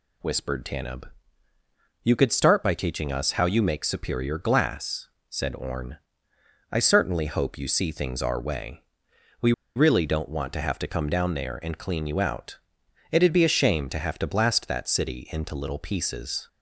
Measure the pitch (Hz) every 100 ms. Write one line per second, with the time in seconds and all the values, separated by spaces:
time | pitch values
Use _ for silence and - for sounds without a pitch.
0 | _ _ 82 71 - 67 - 67 64 64
1 | - - _ _ _ _ _ _ _ _
2 | 117 120 135 - 156 202 101 87 90 -
3 | 73 67 71 - 90 107 98 76 - 95
4 | - 64 67 80 113 127 65 62 - -
5 | - _ _ - 69 62 65 64 64 73
6 | _ _ _ _ _ _ _ 120 - 110
7 | 92 85 78 - 69 - 69 - 85 -
8 | 69 65 65 62 65 65 55 - _ _
9 | _ _ _ _ 120 120 _ 123 156 107
10 | 78 78 73 78 69 80 76 - 76 87
11 | 73 87 90 76 64 60 80 82 - 82
12 | 76 82 87 58 - - _ _ _ _
13 | _ 165 175 170 165 - 127 80 69 80
14 | 80 - 76 98 113 - - 64 - -
15 | 71 62 - 80 78 71 76 71 - 95
16 | - 62 58 - - _